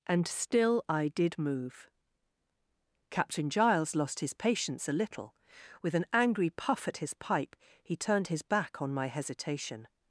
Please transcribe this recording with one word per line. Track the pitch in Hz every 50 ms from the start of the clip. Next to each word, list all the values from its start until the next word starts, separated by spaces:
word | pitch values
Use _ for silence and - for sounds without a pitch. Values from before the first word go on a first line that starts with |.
| _
And | - 180 175 170
still | - - - - _ - 233 226 226 233 - - -
I | 156 156 151
did | 151 - - 170 170 -
move. | - 151 143 139 131 127 127 - - - _ _ _ _ _ _ _ _ _ _ _ _ _ _ _ _ _ _ _ _ _ _ _ _ _
Captain | - 190 - - - - 151 147
Giles | - 208 220 233 208 165 156 - -
lost | 156 147 139 - -
his | 156 131 -
patience | - - 165 160 - - - 131 - -
a | - 143
little. | 151 143 - - - 101 107 _ _ _ _ - - - - - -
With | - 170 147
an | 170 180 _ -
angry | 233 240 240 220 214 180 165
puff | _ - - - 262 - -
at | - -
his | - - - -
pipe | _ - - 202 156 135 _ - _ _ - - _ _
he | - 175
turned | - - - 208 202 185
his | - 170 151
back | - _ 208 208 175 - - -
on | 143 139 139
my | 135 131
hesitation. | 131 123 147 139 - 127 - - 156 147 139 - - 127 110 113 - _ _ _ _